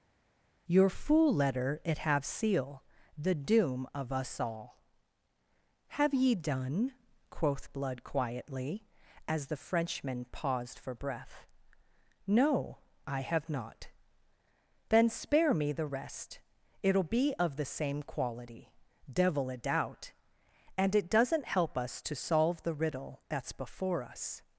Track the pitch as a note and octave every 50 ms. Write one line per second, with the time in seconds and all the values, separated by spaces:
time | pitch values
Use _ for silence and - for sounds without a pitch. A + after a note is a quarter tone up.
0 | _ _ _ _ _ _ _ _ _ _ _ _ _ - E3+ F#3+ F#3+ F#3+ - -
1 | - - D4+ D#4+ D#4+ D4+ G#3 C#3+ C#3 C#3 A#2+ C3 B2+ C3 D3+ - - E3 D#3 -
2 | - D#3 D3 C#3+ C#3+ - - - - A3 G3+ D3+ B2+ C#3 C#3+ C3+ _ _ - -
3 | - _ - D3+ D3 F#3 F3+ D3 C#3 D3 A3 A3+ F#3 C#3 B2+ B2+ C3 - - C#3+
4 | C3+ A#2 C3+ C3 B2+ - - - C3 A#2 A2+ A2 A2 - - _ _ _ _ _
5 | _ _ _ _ _ _ _ _ _ _ _ _ _ _ _ _ _ _ - -
6 | D4 D4 C#4+ B3+ C4 B3+ A#3+ F3+ D3+ D#3 C3+ C3 B2+ C3 C#3+ F#3+ A#3+ C4+ - _
7 | _ _ _ _ _ _ - - E3+ D3 C#3 - - - - C3+ C#3 C3+ C3 B2
8 | _ - - C#3 B2+ A#2 A#2+ B2 - - C3+ C3 B2+ C3+ F3+ A3 - _ _ _
9 | - - - - - - D#3+ D#3 C#3 - D#3 - - - - E3+ E3+ E3+ - -
10 | - C3+ B2+ B2 B2 _ - - - C#3 C3 B2 B2 A#2+ - - - C3+ B2 -
11 | - C#3 B2 A#2 C3+ - - - - _ - - - - - _ _ _ _ _
12 | _ _ _ _ _ - G3+ A#3 C4+ D#4 C#4+ D#3+ C3 C3 B2 - _ _ _ _
13 | _ - C#3 C3+ C3 - E3 D#3 - - D3 C3 G#2+ A2 - _ - - _ -
14 | _ _ _ _ _ _ _ _ _ _ _ _ _ _ _ _ _ _ A3 A3+
15 | A3+ A#3 - - - - C#4+ D#4 E4+ D#4 A3 D#3 D3 D3 C#3+ C#3+ D#3 C#3+ C#3 C3+
16 | C#3 C3+ - - - _ - - _ _ _ _ _ _ _ - - F#3+ F3+ G3
17 | F3+ D3+ A3+ A#3+ C4+ D4 B3+ - F3 E3 C#3 C#3+ D3 - - - D#3 C#3 C#3+ D3
18 | D3 - - - C3+ A#2+ A2+ A#2+ A#2+ A2+ A#2+ - B2+ - _ - - _ _ _
19 | - - B2 F3+ F3+ F#3 D3+ C#3+ C3 B2+ B2+ A#2+ - C3+ D3 E3 B2+ A#2 - _
20 | - - _ _ _ _ _ _ _ _ _ _ _ - - - F#3+ G3 F3+ G#3+
21 | F3 E3+ - A3 B3 - E4 D#4 - - - F#3+ E3+ D3+ - B2+ B2 B2 - -
22 | - - D3 - - - E3 D#3 D#3 E3+ F3 E3+ - E3+ D#3+ C#3+ D#3+ D#3 D3 C3
23 | C3+ C3+ C3 - _ _ D#3 C3+ - - - - C3 - - - F#3 F#3 F3+ C#3+
24 | A#2+ - - - - - - - - _ _